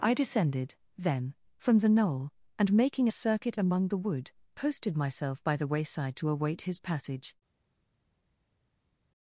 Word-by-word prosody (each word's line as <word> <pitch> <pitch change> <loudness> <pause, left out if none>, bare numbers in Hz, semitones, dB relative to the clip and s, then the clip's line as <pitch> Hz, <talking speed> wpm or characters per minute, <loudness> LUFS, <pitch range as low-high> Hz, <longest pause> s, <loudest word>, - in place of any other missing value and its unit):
I 225 +3 +5
descended, 150 - 0 0.2
then, 140 -7 -2 0.2
from 240 -4 +5
the 220 +1 +4
knoll, 160 -11 +3 0.3
and 205 -1 +3
making 250 +3 +4
a 230 - +4
circuit 220 0 +1
among 185 -1 +2
the 200 - -1
wood, 180 -9 -4 0.2
posted 275 - -2
myself 140 -1 -2
by 150 -2 +1
the 150 -1 -2
wayside 150 -2 -2
to 155 - -2
await 150 +2 -1
his 180 0 -4
passage. 145 -7 -5
175 Hz, 145 wpm, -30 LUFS, 145-215 Hz, 0.3 s, I